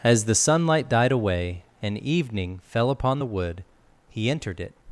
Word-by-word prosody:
As 115 Hz, -2 st, +5 dB
the 110 Hz, -1 st, +2 dB
sunlight 160 Hz, -2 st, +4 dB
died 120 Hz, 0 st, +4 dB
away, 90 Hz, -7 st, -1 dB, 0.2 s
and 105 Hz, -1 st, -3 dB
evening 105 Hz, -, -3 dB
fell 115 Hz, +2 st, 0 dB
upon 135 Hz, 0 st, 0 dB
the 140 Hz, -, -3 dB
wood, 95 Hz, -4 st, -6 dB, 0.4 s
he 110 Hz, +3 st, -2 dB
entered 120 Hz, -, -5 dB
it. -, -, -11 dB
115 Hz, 170 wpm, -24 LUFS, 95-135 Hz, 0.4 s, As